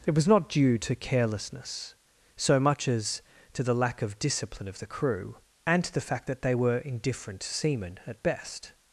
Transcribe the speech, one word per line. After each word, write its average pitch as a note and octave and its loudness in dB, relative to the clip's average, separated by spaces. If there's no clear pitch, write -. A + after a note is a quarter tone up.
It D#3+ 2
was D3+ 4
not G3+ 6
due C3+ 6
to B2+ -2
carelessness - -4
so C#3 4
much C#3+ 2
as A#2 -2
to C#3 -4
the A#2+ 2
lack B2 0
of G2+ -4
discipline - -4
of F#2+ -12
the - -10
crew G#2+ -4
and F3 4
to - -8
the C#3+ -2
fact - -6
that C3 -6
they B2+ 2
were A#2+ 2
indifferent A#2+ -6
seamen G2+ -4
at - -12
best. - -6